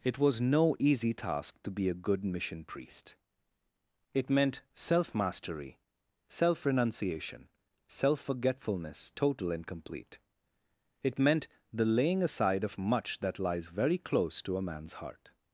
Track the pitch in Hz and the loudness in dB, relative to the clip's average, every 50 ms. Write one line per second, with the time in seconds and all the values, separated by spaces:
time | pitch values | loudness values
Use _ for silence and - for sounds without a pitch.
0 | - 127 123 135 143 143 123 113 123 127 139 156 165 160 - - 139 147 143 113 | -2 -2 2 4 4 4 4 4 2 4 6 6 6 4 4 4 4 4 4 4
1 | 117 117 113 - - 92 76 73 - - _ _ - 101 95 101 95 92 87 90 | 2 0 0 0 -2 -2 -2 -2 -2 -6 _ _ -8 -6 -2 0 0 0 0 0
2 | 90 104 101 95 101 98 90 87 - - 95 82 78 - - 69 64 - - - | 0 0 0 2 0 -2 -2 -2 -4 -6 -6 -10 -10 -12 -12 -14 -12 -14 -16 -16
3 | - - - _ _ _ _ _ _ _ _ _ _ _ _ _ _ _ _ _ | -16 -18 -20 _ _ _ _ _ _ _ _ _ _ _ _ _ _ _ _ _
4 | _ _ _ 135 131 - 139 139 139 139 131 - _ _ _ - - - 170 175 | _ _ _ -4 0 2 2 2 2 2 0 -6 _ _ _ -6 0 2 2 2
5 | 175 - - 107 101 92 - - - - 82 76 71 65 - _ _ _ _ _ | 2 0 0 0 0 0 0 -4 -6 -6 -8 -6 -8 -10 -14 _ _ _ _ _
6 | _ _ _ _ _ _ - - 170 170 170 - - 143 135 131 120 117 110 - | _ _ _ _ _ _ 0 2 2 2 2 2 0 2 2 4 2 2 0 0
7 | 104 92 82 78 - - - - - _ _ _ _ _ _ _ _ _ - - | -2 -2 -2 -4 -6 -10 -12 -14 -18 _ _ _ _ _ _ _ _ _ -4 0
8 | - 139 151 139 - - 135 127 117 127 127 - - - 101 90 82 78 71 - | 2 2 2 0 -2 -4 -4 0 0 0 0 0 -4 -4 -4 -2 -4 -8 -8 -8
9 | - - _ - 143 143 135 - 95 87 85 82 82 - 92 82 - - 82 67 | -10 -8 _ 0 0 0 0 0 -2 -2 -2 -4 -6 -8 -10 -10 -10 -10 -10 -10
10 | - _ - - _ _ _ _ _ _ _ _ _ _ _ _ _ _ _ _ | -10 _ -20 -20 _ _ _ _ _ _ _ _ _ _ _ _ _ _ _ _
11 | - 135 - - 135 143 160 156 - - _ _ _ _ - 110 113 110 110 117 | -4 -2 0 4 4 4 4 2 -2 -8 _ _ _ _ 0 2 2 4 4 4
12 | 135 165 185 190 185 - - - 113 95 95 98 104 101 - - 95 104 123 113 | 4 2 2 2 0 0 2 2 2 2 2 2 0 -4 -4 -4 0 0 0 0
13 | - - - - - 95 92 - 95 87 87 87 82 82 85 95 117 151 175 175 | 0 -4 -6 -4 -4 -4 -2 0 -2 0 0 -2 -4 -6 -4 -2 0 0 0 -2
14 | _ - 151 120 90 78 - - - - 90 95 95 87 80 76 80 82 - - | _ 0 0 2 2 0 -2 -6 -4 -2 -2 -2 -2 -4 -6 -8 -8 -10 -10 -10
15 | - 67 50 _ _ - _ _ _ _ | -10 -12 -12 _ _ -20 _ _ _ _